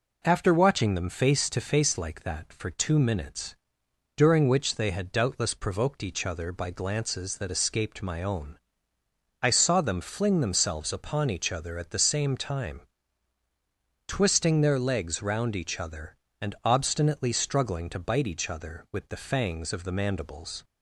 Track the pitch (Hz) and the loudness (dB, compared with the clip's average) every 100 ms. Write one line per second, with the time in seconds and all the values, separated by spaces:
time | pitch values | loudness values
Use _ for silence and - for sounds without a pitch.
0 | _ _ 165 175 185 165 190 - 107 92 | _ _ 0 4 6 8 6 6 2 2
1 | 90 - 127 143 - - - 147 147 - | -2 2 4 4 0 -4 0 2 2 0
2 | 82 - - 78 - - 90 - - 156 | -6 -6 -8 -8 -10 -10 -10 -4 2 4
3 | 120 107 73 - - - _ _ _ _ | 4 2 -4 -12 -14 -16 _ _ _ _
4 | _ - 151 160 135 135 - - 107 87 | _ 4 6 6 6 4 0 -2 -2 -2
5 | 95 117 123 - 113 - 110 95 135 - | -2 0 0 0 -4 -2 -4 0 -2 -2
6 | 98 - 95 85 85 87 90 90 95 107 | -8 -4 -6 -4 -6 -6 -6 -4 -2 -2
7 | 117 95 92 - 98 87 - 113 110 - | -4 -6 -6 -6 -4 -2 0 0 -2 -4
8 | 95 85 95 92 73 - _ _ _ _ | -6 -4 -4 -4 -6 -16 _ _ _ _
9 | _ _ _ _ 127 - - 180 135 92 | _ _ _ _ 2 4 4 4 2 -2
10 | - - 202 185 113 90 - 78 78 - | -4 -2 2 2 2 0 0 -2 -6 -8
11 | - 151 143 87 - 90 85 85 85 104 | -4 -2 0 -2 -4 -6 -8 -8 -6 0
12 | - 147 143 127 - 139 104 69 _ _ | 0 2 0 -2 -4 -6 -6 -10 _ _
13 | _ _ _ _ _ _ _ _ _ _ | _ _ _ _ _ _ _ _ _ _
14 | - - 196 - 170 156 147 135 127 123 | -10 2 2 4 2 4 4 2 0 -2
15 | 85 - 101 110 120 101 80 - 85 78 | -2 -4 -2 0 -2 -4 -6 -6 -8 -10
16 | 80 _ _ _ 104 - 113 131 135 - | -16 _ _ _ -8 -2 2 2 2 2
17 | 151 - 127 113 - 139 123 85 85 98 | 2 2 -2 -2 0 0 0 -2 -4 -6
18 | 85 123 123 82 - 82 80 80 - 101 | -2 0 0 -4 -6 -6 -10 -14 -8 -8
19 | - 104 - 135 107 82 82 95 90 92 | -8 -12 -2 0 0 -4 -6 -6 -4 -2
20 | 101 92 78 76 82 - _ _ | 0 -2 -6 -10 -12 -14 _ _